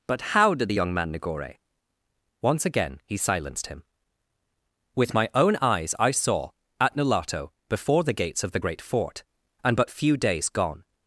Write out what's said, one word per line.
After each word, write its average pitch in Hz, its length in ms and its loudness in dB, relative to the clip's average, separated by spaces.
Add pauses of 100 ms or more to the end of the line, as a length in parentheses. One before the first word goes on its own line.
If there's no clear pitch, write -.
But 127 140 -4
how 208 320 4
did 123 160 0
the 104 80 0
young 90 220 2
man, 85 180 -2
Negore?" 78 460 -6 (840)
Once 151 240 0
again 80 400 -2
he 104 100 -4
silenced 78 520 -4
him. - 160 -14 (1080)
"With 123 200 2
my 110 200 4
own 185 280 4
eyes 98 360 0
I 117 120 4
saw, 104 400 0 (300)
at 127 160 2
Nulato, 92 560 -2 (160)
before 147 360 0
the 135 80 0
gates 87 320 -2
of 92 80 -6
the 95 80 -2
great 87 240 -4
fort, - 420 -4 (400)
and 123 140 2
but 123 120 2
few 147 280 0
days 95 320 0
gone. 85 340 -2 (240)